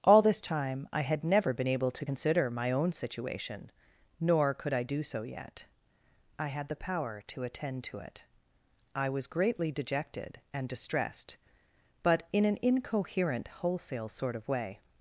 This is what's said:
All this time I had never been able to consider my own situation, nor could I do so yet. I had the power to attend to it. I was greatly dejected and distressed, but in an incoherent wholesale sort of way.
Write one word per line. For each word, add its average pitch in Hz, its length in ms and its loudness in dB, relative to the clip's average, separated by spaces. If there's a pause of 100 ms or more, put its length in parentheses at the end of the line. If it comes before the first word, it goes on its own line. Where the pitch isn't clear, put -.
All 214 180 12
this 208 200 4
time 135 500 -4
I 151 100 0
had 147 220 0
never 175 300 2
been 127 140 -2
able 131 240 0
to - 140 -8
consider 139 500 0
my 120 200 -2
own 156 220 0
situation, - 800 -4 (500)
nor 160 320 4
could 139 200 -4
I 123 100 0
do 143 200 -2
so 110 200 -2
yet. - 420 -12 (760)
I 151 100 -4
had 143 200 -6
the 156 60 -2
power 127 540 -4
to 127 140 -6
attend 131 420 -6
to - 140 -6
it. - 260 -14 (720)
I 135 140 0
was 135 180 -2
greatly 175 440 2
dejected - 680 -4 (140)
and 131 160 -4
distressed, - 680 -2 (680)
but 170 280 4
in 208 140 2
an 208 160 0
incoherent 196 840 0
wholesale 139 640 -4
sort 123 260 -2
of 110 120 -8
way. 113 340 -4 (200)